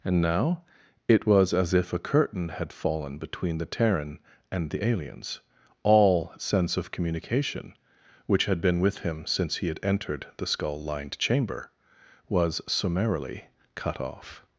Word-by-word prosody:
And 90 -2 +2
now 140 - +1 0.4
it 110 -2 +6
was 100 -4 +6
as 90 0 +2
if 90 -1 +2
a 90 - 0
curtain 95 - +1
had - - -7
fallen 75 -3 -3
between 80 +2 -4
the 85 - -3
Terran 85 -8 0 0.3
and 85 -5 -3
the - - -4
aliens, 105 -11 -3 0.4
all 100 -5 +6
sense 90 -4 +1
of 90 0 -4
communication 90 - -2 0.5
which - - +3
had 85 - 0
been 90 -2 +3
with 100 +2 +2
him 80 -2 -5
since - - 0
he - - -3
had 80 -2 -3
entered 100 0 -2
the - - -6
skull 75 0 -1
lined 75 -2 -6
chamber - - 0 0.6
was 85 -2 +1
summarily 90 -6 -1 0.3
cut - - -5
off. 65 0 -9
90 Hz, 150 wpm, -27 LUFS, 80-100 Hz, 0.6 s, it